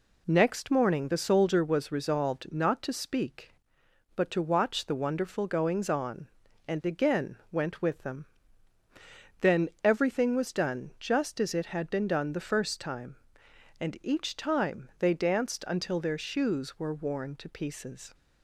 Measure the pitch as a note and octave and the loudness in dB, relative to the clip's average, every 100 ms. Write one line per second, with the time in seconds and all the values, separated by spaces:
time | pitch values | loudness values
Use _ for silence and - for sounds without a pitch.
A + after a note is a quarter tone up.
0 | _ _ - E3+ A3+ - - C4+ A#3 D#3 | _ _ 2 4 4 2 0 2 4 2
1 | C#3 E3 - G3 F#3+ F#3 D#3 D#3 - C#3+ | 0 -2 4 4 6 4 2 0 0 -4
2 | C#3+ D3+ C#3 C3 - D#3 E3 A#3+ - B3 | 0 0 0 -2 -6 0 0 0 -4 -6
3 | - C4 D3 - - _ _ _ _ _ | -4 -2 -2 -6 -20 _ _ _ _ _
4 | _ - F3+ F#3 D#3+ E3+ A3 - - C3+ | _ -4 -2 -2 2 2 2 -2 -4 -2
5 | C#3 D#3+ F#3 - G3+ E3 D#3+ F#3+ G3 D3 | 0 0 -2 -4 -2 0 2 0 0 -2
6 | B2 A#2 D3 _ _ - - D#3+ F3 E3 | -2 -8 -16 _ _ -18 -6 -4 -4 2
7 | C#4+ A3+ C3+ - - E3 D#3 - E3+ - | 2 2 -2 -10 -6 -2 -2 0 -2 -2
8 | C3+ C3 D3+ _ _ - - _ _ - | -10 -10 -14 _ _ -20 -20 _ _ -20
9 | - - - - F#3+ E3+ E3 _ G#3 A3 | -20 -20 -20 2 4 4 2 _ 2 4
10 | C4+ - B3 B3 B3+ - D3+ B2+ C3+ - | 2 2 2 2 0 0 0 -2 -8 -14
11 | - A#3 - - G3+ E3+ E3+ F3 D#3+ G3 | 0 2 2 -2 -2 -2 -2 -4 -2 -2
12 | G3+ D#3+ D3 D#3+ - G#3+ G3 - E3 B2 | 0 0 0 -4 -2 0 0 -6 -8 -8
13 | B2 C3+ _ - - - - - D#3+ - | -10 -16 _ -20 -20 -20 -20 -6 -6 -6
14 | - D4+ - - D4 D#4 F3+ - C3 _ | -4 -2 -4 -6 -2 0 0 -4 -14 _
15 | F3+ F3 E3+ G3 B3 - - F3+ - F3 | 2 4 2 2 0 -6 -4 -4 -2 -2
16 | D#3+ D3+ - C#4+ C4+ D3 C3+ - D#3 D3+ | 0 -4 -4 0 2 0 -4 -6 -6 -4
17 | D3 C#3+ C3+ C#3+ E3+ - D3 - C3+ C3 | -4 -4 -6 -10 -14 -6 -6 -6 -12 -14
18 | - - _ _ | -18 -20 _ _